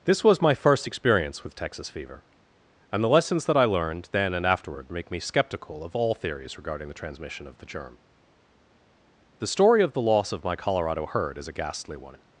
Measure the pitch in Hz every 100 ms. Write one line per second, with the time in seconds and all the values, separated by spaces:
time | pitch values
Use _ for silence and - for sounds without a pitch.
0 | - 190 226 190 156 135 143 139 - -
1 | 127 101 73 - 78 - 78 - 73 80
2 | 65 67 _ _ _ _ _ _ _ 101
3 | 113 151 - 170 - 143 120 95 80 85
4 | - 101 98 90 90 92 - 69 65 85
5 | - 87 - 143 - - - 78 82 120
6 | 117 110 85 69 67 - 82 76 73 73
7 | 82 71 73 - 71 62 - 80 65 58
8 | _ _ _ _ _ _ _ _ _ _
9 | _ _ _ _ 107 - 202 233 175 135
10 | 113 107 101 92 90 87 - 92 80 80
11 | 78 117 76 71 71 76 76 - - 71
12 | 67 67 _ _